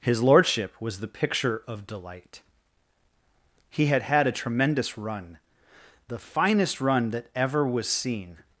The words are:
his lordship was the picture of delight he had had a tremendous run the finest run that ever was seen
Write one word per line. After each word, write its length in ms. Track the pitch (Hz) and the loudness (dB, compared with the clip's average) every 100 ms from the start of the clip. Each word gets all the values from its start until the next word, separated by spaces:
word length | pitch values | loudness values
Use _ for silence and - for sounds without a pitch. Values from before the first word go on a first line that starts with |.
his 220 | - 117 | 0 2
lordship 520 | 123 151 - - 95 _ | 8 8 6 -2 -6 _
was 200 | 113 95 | -10 -8
the 80 | 107 | -12
picture 540 | - 147 - 131 113 - | -6 -4 -2 -2 -4 -8
of 180 | 107 | -14
delight 560 | 98 107 90 90 _ - _ _ _ _ _ _ _ _ _ _ _ _ _ | -12 -14 -14 -16 _ -20 _ _ _ _ _ _ _ _ _ _ _ _ _
he 160 | - | 0
had 160 | 147 135 | 2 2
had 240 | 110 147 | 2 2
a 60 | 135 | 2
tremendous 680 | 120 127 120 139 139 117 - | -2 -4 0 2 0 -4 -6
run 400 | 107 104 87 82 _ _ _ - - _ - | -8 -8 -12 -20 _ _ _ -20 -20 _ -12
the 120 | 120 | -12
finest 600 | - 151 185 214 170 - | -6 0 2 4 2 0
run 300 | 135 131 117 | 2 2 0
that 160 | 117 - 127 | -4 -6 -2
ever 280 | 131 147 | 0 0
was 220 | 135 120 107 | 0 0 -2
seen 540 | - 131 110 90 82 _ _ | -4 -4 -6 -8 -18 _ _